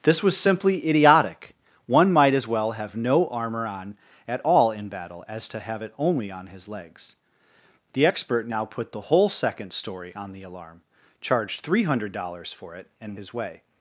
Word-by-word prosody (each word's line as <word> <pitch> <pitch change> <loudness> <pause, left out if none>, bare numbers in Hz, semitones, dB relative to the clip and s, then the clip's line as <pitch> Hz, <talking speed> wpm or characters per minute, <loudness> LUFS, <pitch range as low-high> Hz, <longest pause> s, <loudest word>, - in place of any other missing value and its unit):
This 160 +1 +4
was 190 -2 +4
simply 190 -2 +2
idiotic; 150 -1 +5 0.3
one 185 +3 +5
might 145 -5 +6
as 135 -5 0
well 110 -1 -1
have 105 -2 -10
no 130 +10 +2
armor 115 -1 -5
on 100 0 -11 0.3
at - - -5
all 115 - +4
in 105 -1 -10
battle 85 -3 -12
as 110 +1 -8
to 110 - -9
have 110 0 -9
it 110 - -12
only 145 - -2
on 95 0 -13
his 95 +1 -17
legs. 100 -6 -14 0.8
The - - +4
expert 115 -1 -1
now 110 -2 -3
put 115 +1 -10
the 105 -2 -12
whole 180 +8 +5
second 105 - -4
story 90 0 -8
on 100 -1 -11
the 95 0 -17
alarm, 90 -3 -17 0.4
charged - - -2
three 190 +9 0
hundred 120 - -2
dollars 90 -2 -9
for - - -15
it, - - -17
and 105 -2 -13
his 100 -2 -14
way. - - -8
110 Hz, 190 wpm, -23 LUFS, 100-145 Hz, 0.8 s, might